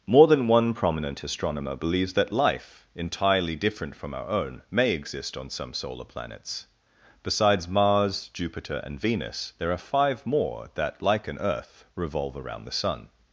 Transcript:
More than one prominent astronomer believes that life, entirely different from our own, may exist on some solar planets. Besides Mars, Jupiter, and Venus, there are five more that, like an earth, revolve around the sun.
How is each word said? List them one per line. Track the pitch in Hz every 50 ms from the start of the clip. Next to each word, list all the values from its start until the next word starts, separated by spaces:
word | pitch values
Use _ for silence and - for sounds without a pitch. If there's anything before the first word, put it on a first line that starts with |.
| _
More | - 110 139 160
than | 151 156 139 123
one | 113 113 117 117 117 113
prominent | - - 87 80 78 76 71 69 - -
astronomer | 73 - - - 82 73 73 71 67 69
believes | 65 78 82 87 92 95 92 92
that | 101 95 -
life, | - 120 143 117 69 64 - - - - _ _ _
entirely | - 85 85 - - 98 98 98 95 90 82 82
different | 78 95 107 107 - - 71 69
from | - - 73 67
our | 65 62
own, | - 104 101 78 65 64 - - _
may | 92 113 127 123
exist | 90 78 71 - - 69 - - -
on | 67 67 69
some | - - 71 64 -
solar | - - 69 62 62 64
planets. | - - - 58 60 53 50 _ - - - - _ _ _ _ _ _ _ _ - _ _ -
Besides | 92 - - 107 104 104 92 85
Mars, | 87 92 101 101 101 101 101 101 101 95 - - - -
Jupiter, | - 87 82 - 85 - - 73 71 -
and | 73 71 71
Venus, | 104 110 117 104 62 55 - - - - _ _
there | 85 85
are | 90
five | 90 - - - 139 143 143 127 110 -
more | 113 139 151 98 67 58 57 57 62 _
that, | - 78 71 - -
like | - 95 107 107 -
an | - 73 -
earth, | 87 101 71 58 - - - - - _ _
revolve | 92 87 76 71 76 71 69 67
around | 67 64 62 57 55 55
the | -
sun. | - - - 95 73 57 53 - _ _ _ _